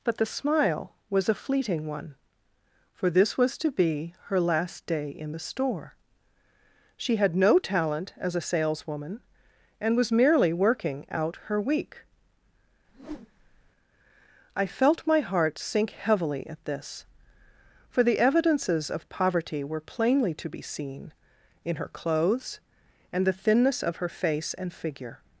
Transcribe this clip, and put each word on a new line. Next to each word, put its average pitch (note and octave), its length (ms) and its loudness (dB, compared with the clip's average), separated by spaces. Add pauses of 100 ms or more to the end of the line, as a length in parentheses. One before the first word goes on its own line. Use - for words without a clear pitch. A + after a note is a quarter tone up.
But A3+ 140 -2
the A3+ 80 2
smile C4+ 680 0 (140)
was F#3+ 200 2
a G#3 60 2
fleeting G#3+ 500 -2
one, D3+ 300 -8 (800)
for - 160 -2
this F#3 280 4
was B3+ 220 2
to D#4 120 0
be E3 440 -2 (100)
her F#3+ 140 0
last F3 460 -2
day D3 240 -4
in D3+ 240 -10
the D#3+ 100 -8
store; A3+ 560 -4 (1000)
she A#3 200 -2
had F#3+ 180 2
no G3+ 240 6
talent E3 580 -2
as F3+ 200 -4
a E3+ 40 0
saleswoman D#3 760 -4 (640)
and A3+ 160 0
was A#3+ 160 0
merely A#3+ 400 6
working F3 580 0
out E3 240 -2 (120)
her G#3 140 0
week. - 440 -4 (2500)
I G3 120 0
felt C#4 380 2
my D#4 140 4
heart F3+ 400 0
sink G#3+ 320 -2
heavily F3 560 -2
at - 200 -14
this, - 380 -8 (840)
for B3 140 2
the A3+ 160 2
evidences C4+ 680 2
of - 200 -6
poverty E3+ 560 -2
were D#3 160 -6
plainly A3+ 540 0
to - 140 -8
be D3+ 140 -8
seen C#3 500 -10 (520)
in E3 120 -2
her D3+ 120 -8
clothes E3+ 720 -2 (520)
and F#3 140 2
the F#3+ 60 4
thinness A#3+ 500 2
of E3+ 140 -4
her F3 120 -4
face D#3 460 -2
and F3+ 180 -6
figure. C3 460 -8 (220)